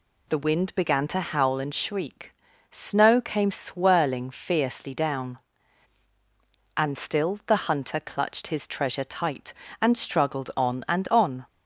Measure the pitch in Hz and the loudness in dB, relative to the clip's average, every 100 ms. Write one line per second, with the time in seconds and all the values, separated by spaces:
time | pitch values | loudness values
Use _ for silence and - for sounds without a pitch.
0 | _ _ _ 151 151 156 185 - 170 139 | _ _ _ -2 2 0 0 -2 0 0
1 | 147 185 170 156 131 131 139 - - 202 | 2 -2 -2 2 2 2 -4 -4 -4 -6
2 | 151 _ - _ _ _ _ - - 202 | -6 _ -20 _ _ _ _ -6 0 6
3 | 214 247 - 208 202 - - - 185 180 | 8 6 2 0 0 0 -6 0 4 6
4 | 143 127 127 - - 170 131 - 143 131 | 4 0 -6 -12 -2 0 0 -4 -8 -2
5 | 156 135 127 127 _ _ _ _ _ _ | 0 0 -4 -10 _ _ _ _ _ _
6 | _ _ _ _ _ _ _ - 151 139 | _ _ _ _ _ _ _ -2 -2 -2
7 | - 151 165 208 - 208 - 147 131 151 | -2 0 -2 -4 0 0 2 -2 -2 -6
8 | - - 139 - - 151 - - 135 - | -6 -4 -4 -4 -6 -6 -6 -4 -2 -2
9 | 135 - 165 135 - - - - 226 233 | -6 -4 -4 -4 -12 -14 -20 0 2 2
10 | - 170 139 135 135 - 127 127 - 175 | 2 2 2 0 -6 -2 -2 -2 -2 -2
11 | 190 226 170 127 127 _ | 2 4 4 -2 -12 _